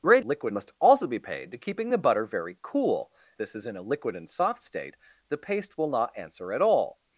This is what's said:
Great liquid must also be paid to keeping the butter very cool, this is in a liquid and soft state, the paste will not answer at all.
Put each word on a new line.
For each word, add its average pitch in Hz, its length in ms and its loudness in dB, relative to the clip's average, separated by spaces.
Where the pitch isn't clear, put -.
Great 233 240 6
liquid 123 340 -2
must 101 260 -6
also 226 280 6
be 120 120 -2
paid 80 320 -8
to 120 60 -14
keeping 220 340 -6
the 247 80 2
butter 113 280 4
very 90 360 -6
cool, 185 500 0
this 107 200 -8
is 107 100 -10
in 113 100 -8
a 92 60 -10
liquid 113 340 -4
and 82 140 -12
soft 208 320 -2
state, - 360 -10
the 147 80 -2
paste 202 420 -6
will 156 100 0
not 117 260 0
answer 90 380 -10
at 127 80 -2
all. 185 380 2